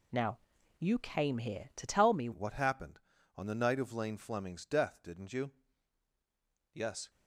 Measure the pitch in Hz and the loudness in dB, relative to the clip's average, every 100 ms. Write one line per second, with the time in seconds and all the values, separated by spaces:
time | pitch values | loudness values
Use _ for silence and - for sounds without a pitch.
0 | _ 123 110 - _ _ _ _ 170 240 | _ 0 0 -4 _ _ _ _ 0 0
1 | - - 147 123 117 98 - - - 202 | 0 0 2 2 -2 -6 -8 -12 0 6
2 | 220 190 120 95 104 127 135 131 76 67 | 6 6 -2 -4 -6 0 0 0 -10 -16
3 | _ _ _ - 98 110 120 131 117 113 | _ _ _ -8 -4 2 2 2 0 -2
4 | 110 107 - 110 95 90 - 147 123 - | -4 -4 -4 -4 -4 -10 0 0 0 -4
5 | 87 85 95 127 139 _ _ _ _ _ | -14 -12 -6 -4 -4 _ _ _ _ _
6 | _ _ _ _ _ _ _ - 110 92 | _ _ _ _ _ _ _ -4 -4 -4
7 | - _ | -12 _